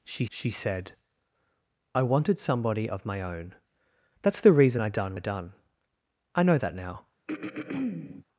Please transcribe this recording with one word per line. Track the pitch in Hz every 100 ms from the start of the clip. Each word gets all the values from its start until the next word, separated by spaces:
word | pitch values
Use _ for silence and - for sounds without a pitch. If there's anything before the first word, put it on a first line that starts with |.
She | - - 120
she | - 120
said: | - 110 95 90 - _ _ _ _ _ _ _ _ _
"I | 131
wanted | 127 135 151 196
somebody | - 123 113 107 110
of | 98 107
my | 98
own. | 92 85 87 - _ _ _ _ _ _
That's | 202 202
the | 220
reason | 147 135 117
I | 107
done | 104 95
I | 92
done. | 101 101 87 - _ _ _ _ _ _ _
I | -
know | 180 156
that | 98
now." | 87 90 - _ _ - 311 - - 302 269 254 170 151 - _